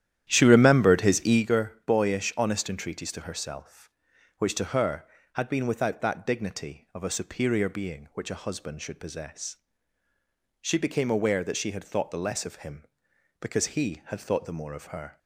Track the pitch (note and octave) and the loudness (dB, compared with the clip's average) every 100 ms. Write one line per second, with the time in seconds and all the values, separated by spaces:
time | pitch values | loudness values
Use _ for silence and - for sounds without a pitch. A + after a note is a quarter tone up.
0 | _ _ - - B2+ A#2+ C3 C#3 F#2+ F2+ | _ _ -2 6 10 10 10 8 8 8
1 | G#2+ F#2 A2 A2+ A2 A2+ G#2+ - - A2 | 6 4 4 2 4 0 0 -8 0 2
2 | G2+ G2 - - A2 G#2 - F#2 - E2 | 2 -2 -4 -2 -2 -2 -6 -8 -8 -10
3 | F2+ - F2 E2 - C#2+ - - - _ | -10 -10 -10 -10 -10 -12 -14 -20 -20 _
4 | _ _ _ _ G#2 - G2 C3 G#2 D2 | _ _ _ _ -2 -2 -2 0 0 -4
5 | - _ _ - B2+ C#3 B2 A2+ A#2 - | -14 _ _ -8 -4 -4 -2 -2 -2 -2
6 | A2 - - A#2+ G2+ - D2+ D2 _ F2+ | -4 -4 -4 -4 -4 -8 -12 -14 _ -10
7 | F2+ - - - B2 A2+ G2 G2+ F#2+ D2 | -8 -6 -8 -4 0 0 -2 -4 -8 -10
8 | D2 - - F#2 - F2+ D#2 D2+ - D2 | -12 -12 -10 -8 -8 -8 -10 -12 -14 -12
9 | E2+ D#2+ D2+ - - - _ _ _ _ | -12 -12 -14 -12 -14 -14 _ _ _ _
10 | _ _ _ _ _ _ - E3 D#3+ - | _ _ _ _ _ _ -4 -2 0 -2
11 | B2+ A2 G#2+ F#2+ F2 - A2 G2 - G#2 | 0 2 2 0 -2 -4 -6 -8 -6 -4
12 | - E2+ F#2+ - E2+ - D#2+ D2 _ _ | -4 -4 -6 -6 -10 -12 -14 -14 _ _
13 | _ _ _ _ - A2 - - C3 D#2 | _ _ _ _ -4 -2 -2 -2 -4 -4
14 | - G#2 - G2 - E2+ D2+ D2 - F2 | -10 -10 -2 -4 -2 -10 -10 -12 -12 -14
15 | D2 - | -14 -18